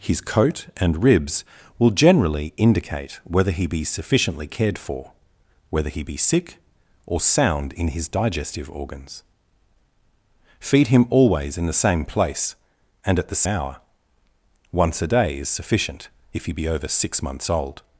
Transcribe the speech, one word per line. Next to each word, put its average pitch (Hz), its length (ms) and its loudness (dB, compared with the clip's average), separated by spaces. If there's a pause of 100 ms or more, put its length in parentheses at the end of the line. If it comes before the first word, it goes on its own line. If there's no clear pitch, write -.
His 82 160 0
coat - 460 0 (120)
and 87 260 0
ribs 90 420 2 (320)
will 117 140 4
generally 92 640 2
indicate 85 680 0
whether 92 280 2
he 85 160 -2
be 78 160 -4
sufficiently 78 640 -2
cared 104 320 -2
for, 65 320 -10 (580)
whether 78 220 -2
he 80 100 -8
be 69 160 -8
sick - 400 -2 (480)
or 85 160 -4
sound 76 520 0
in 82 160 -2
his 78 180 -6
digestive 85 640 -4
organs; 69 500 -12 (1400)
feed 139 280 4
him 120 240 6
always 90 440 4
in 85 120 -2
the 80 140 -2
same 87 220 2
place, - 520 -2 (500)
and 92 140 2
at 85 80 -4
the - 200 -4
hour: 71 300 -4 (920)
once 85 300 2
a 85 60 -2
day 85 320 0
is 71 100 -8
sufficient, - 640 -4 (240)
if 82 100 -6
he 82 80 -4
be 78 160 -4
over 76 180 -2
six - 360 -4
months 67 260 -6
old. 73 320 -2 (180)